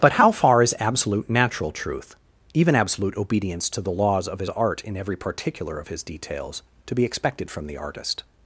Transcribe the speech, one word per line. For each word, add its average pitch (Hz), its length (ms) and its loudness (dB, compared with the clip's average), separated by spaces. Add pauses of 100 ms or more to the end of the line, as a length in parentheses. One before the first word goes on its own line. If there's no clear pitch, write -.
But 143 120 4
how 226 200 6
far 123 320 6
is 120 160 2
absolute 110 500 0
natural 117 420 2
truth, - 440 -8 (380)
even 160 200 6
absolute 101 440 2
obedience 98 540 0
to 113 100 -4
the 90 100 -2
laws 95 380 2
of 98 100 -8
his 92 100 -4
art 104 360 0
in 104 100 -6
every 98 220 -4
particular 82 640 -6
of 78 80 -12
his - 160 -8
details, 78 580 -8 (240)
to - 80 -6
be 120 100 4
expected - 460 -2
from 78 160 -8
the 73 140 -8
artist? - 440 -8 (220)